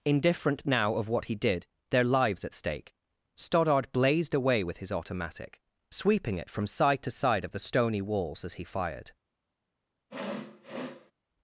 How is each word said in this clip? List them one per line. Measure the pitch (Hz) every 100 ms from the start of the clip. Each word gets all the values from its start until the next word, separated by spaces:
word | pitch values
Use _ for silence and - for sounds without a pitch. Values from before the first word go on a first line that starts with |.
Indifferent | 147 143 165 180 - 147
now | 143 123 104
of | 113 107
what | 113
he | -
did, | 107 120 90 - _ _
their | 127
lives | 123 131 120 92
at | 95
stake, | - - 73 - _ _ _ _
Stoddard | - - 170 156 139 123
blazed | 127 131 156 165
away | 147 127 120
with | 87 -
his | 95
automatic, | 92 - 92 82 - - - _ _ _
sweeping | - 190 214 - 90
it | -
from | - 104
side | - 147 139
to | -
side | - 131 104
of | 87
the | 101
stony | - 135 117 107
walls | 98 104 82 73
as | 90
he | -
fired. | 85 98 87 67 - _ _ _ _ _ _ _ _ _ _ - 196 - - - - - 254 - _ _ _ _